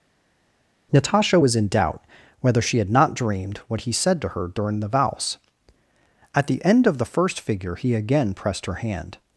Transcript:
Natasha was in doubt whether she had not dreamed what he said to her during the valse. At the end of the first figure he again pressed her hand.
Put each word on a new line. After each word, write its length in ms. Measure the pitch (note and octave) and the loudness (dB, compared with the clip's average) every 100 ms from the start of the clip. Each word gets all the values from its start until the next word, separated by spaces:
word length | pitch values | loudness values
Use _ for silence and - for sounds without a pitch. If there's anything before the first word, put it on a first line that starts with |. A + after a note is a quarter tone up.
| _ _ _ _ _ _ _ _ _ | _ _ _ _ _ _ _ _ _
Natasha 460 | C#3 - G#3 G#3 F3+ | 2 4 2 4 4
was 180 | C3+ A2+ | 4 2
in 120 | G2+ | 2
doubt 340 | A2 E2 - _ - - _ | 2 0 -2 _ -20 -20 _
whether 220 | B2+ A#2 | 0 2
she 160 | - B2 | 0 -2
had 120 | G2 | 2
not 240 | A#2+ D3 | 4 4
dreamed 440 | A#2+ A#2 G2 F#2+ G2+ - | 2 -4 -4 -6 -10 -8
what 140 | A2 | -6
he 100 | - | -4
said 300 | A2+ - F#2+ | -2 0 0
to 80 | F#2+ | -2
her 180 | - F2+ | -4 -6
during 320 | F2+ G#2 G#2+ | -4 -4 -2
the 80 | G#2 | -2
valse. 500 | C3+ C3+ - - - _ _ _ _ _ _ _ _ _ - | 0 0 -4 -10 -10 _ _ _ _ _ _ _ _ _ -2
At 120 | C#3 | -2
the 160 | C3 | 0
end 220 | E3+ A#3+ A#3+ | 4 4 4
of 120 | C3+ | 2
the 80 | A#2 | -2
first 340 | - F#3 - | 0 -2 -2
figure 360 | - G2+ F#2 F2 | -6 -4 -4 -4
he 180 | B2+ | -2
again 400 | A2+ G#2+ C#3+ A2+ | -2 0 0 0
pressed 320 | F#2 G#2 F#2 - | -2 -4 -4 -6
her 100 | F2+ | -6
hand. 420 | A2+ F2+ F2 - _ | -6 -6 -8 -16 _